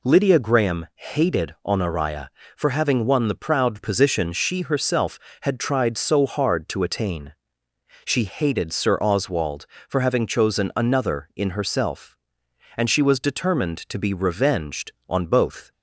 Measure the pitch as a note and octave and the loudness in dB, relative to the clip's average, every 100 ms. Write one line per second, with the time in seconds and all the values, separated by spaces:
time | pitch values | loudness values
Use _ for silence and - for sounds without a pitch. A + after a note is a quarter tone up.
0 | B2 E3+ G3 E3 A2 A#2 G2+ E2+ E2 _ | 4 4 6 4 6 4 4 0 -6 _
1 | - C#3+ F3 A#2 D#2+ - - G2 F2+ E2 | -8 0 0 2 -2 -6 -2 0 0 0
2 | D#2 D2+ C#2 _ - _ D3 C3 D3 B2+ | -2 -4 -12 _ -20 _ -2 0 0 2
3 | A2 C3+ A2+ F#2+ - D3+ B2+ G#2 - G2 | 2 2 0 -2 -2 0 0 -2 -6 2
4 | C#3 - E2+ F2 - F3+ C#3+ D3 - D#3+ | 2 2 -2 -2 -4 -4 -4 -4 -2 -2
5 | F2+ - - - C#3 B2+ - C#3 A#2+ A2+ | -2 -6 -20 -6 -6 -4 -4 0 0 -2
6 | - D3+ C#3 - B2+ E2+ D#2+ G2 F2+ - | 0 2 2 0 0 0 -2 -4 -2 -2
7 | G#2+ D#2+ C#2+ - _ _ _ _ _ - | -4 -6 -10 -18 _ _ _ _ _ -16
8 | - C3 G2+ - D3 G#2+ E2 - A2+ G2 | -4 -2 -2 -2 -2 0 -4 -2 0 2
9 | G#2 G2+ - F2 D#2 D2 - - - C3+ | 2 0 0 -2 -2 -6 -14 -20 -4 0
10 | B2+ B2 A2 - A2 G#2+ G2 - A#2 C3 | 2 0 0 2 2 2 -2 0 0 0
11 | G2 C#2+ - - G2+ F#2 G2+ - G2+ C#2 | 0 -4 -8 -4 -4 -2 -4 -2 -2 -4
12 | - _ _ _ _ _ _ - A#2 D3 | -16 _ _ _ _ _ _ -4 0 2
13 | C#3 C3+ C#3+ - F3+ E3 F2+ E2 - G2+ | 4 2 0 -2 -2 0 -2 -4 -8 -4
14 | G2+ F#2 F#2 F2 C#3 A2 D2+ - - _ | -2 0 -2 2 0 0 -4 -10 -12 _
15 | - F2+ E2+ B2 A2+ - - _ | -4 -2 2 2 2 -4 -20 _